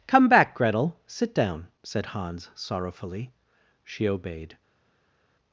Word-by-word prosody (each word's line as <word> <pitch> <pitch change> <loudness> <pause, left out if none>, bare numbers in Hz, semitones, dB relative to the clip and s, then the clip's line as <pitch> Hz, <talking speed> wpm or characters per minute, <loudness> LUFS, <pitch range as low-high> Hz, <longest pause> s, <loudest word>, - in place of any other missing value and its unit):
"Come 265 -1 +8
back, 245 -1 +7
Gretel, 125 +8 0
sit 235 -1 -5
down," 90 -5 -1 0.2
said - - -5
Hans, 85 0 -9
sorrowfully. 95 +6 -8 0.5
She 110 - -4
obeyed. 85 -5 -7
100 Hz, 110 wpm, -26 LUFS, 90-130 Hz, 0.5 s, Come